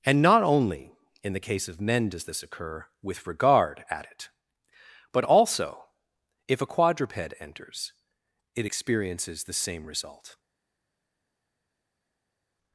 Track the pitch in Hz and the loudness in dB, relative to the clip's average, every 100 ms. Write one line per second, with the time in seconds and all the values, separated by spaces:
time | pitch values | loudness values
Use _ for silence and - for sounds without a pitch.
0 | - 143 165 226 180 147 117 73 - _ | 4 4 6 6 6 4 2 -2 -10 _
1 | _ _ 101 95 113 98 - 85 104 120 | _ _ -6 -6 -4 -4 -4 -4 0 0
2 | 110 87 - 78 85 - 82 78 - _ | 0 -6 -10 -12 -12 -12 -10 -10 -14 _
3 | 98 90 - 78 127 135 82 - - 78 | -10 -8 -10 2 6 6 4 -4 -8 -8
4 | - - - _ _ _ _ _ - - | -10 -18 -20 _ _ _ _ _ -20 -20
5 | _ 127 - 175 233 - 76 - - _ | _ -2 6 6 6 0 -6 -8 -20 _
6 | _ _ _ _ - 131 139 - 170 170 | _ _ _ _ -4 -2 0 2 2 2
7 | 127 - 80 - 76 - - - - _ | -6 -6 -10 -12 -18 -18 -18 -14 -14 _
8 | _ _ _ _ _ - 104 - - 113 | _ _ _ _ _ -6 -6 -6 -2 -2
9 | 95 87 - 80 - - - 85 78 76 | -2 -6 -8 -10 -8 -6 -6 -8 -8 -10
10 | 73 71 - - _ _ _ _ _ _ | -10 -20 -20 -20 _ _ _ _ _ _
11 | _ _ _ _ _ _ _ _ _ _ | _ _ _ _ _ _ _ _ _ _
12 | _ _ _ _ _ _ _ | _ _ _ _ _ _ _